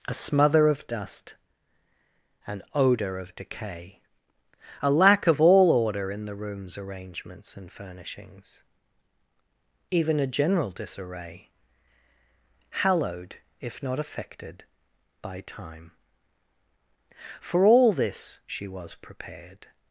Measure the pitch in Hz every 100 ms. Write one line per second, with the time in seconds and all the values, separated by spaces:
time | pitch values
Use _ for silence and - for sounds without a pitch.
0 | - - - 143 147 156 151 147 - 113
1 | 98 - - - _ _ _ _ _ _
2 | _ _ _ _ - 101 - 147 135 120
3 | 98 92 90 - 95 - 107 87 87 _
4 | _ _ _ _ _ _ - - 143 143
5 | 190 202 - 147 160 190 185 131 113 101
6 | 98 104 104 101 104 101 95 101 98 95
7 | 92 87 92 90 - - 90 - 98 90
8 | 87 - 95 98 - - _ _ _ _
9 | _ _ _ _ _ _ _ _ _ 175
10 | 156 151 135 127 151 190 110 87 101 -
11 | 90 90 85 90 _ _ _ _ _ _
12 | _ _ _ _ _ _ _ - 190 180
13 | 107 87 90 - _ _ 123 - 131 131
14 | 151 - - - 82 85 - _ _ _
15 | _ _ 98 92 - - 85 80 85 _
16 | _ _ _ _ _ _ _ _ _ _
17 | _ - - - - 180 196 240 247 151
18 | 110 - - - - - 101 92 85 -
19 | - - - 85 85 95 - _ _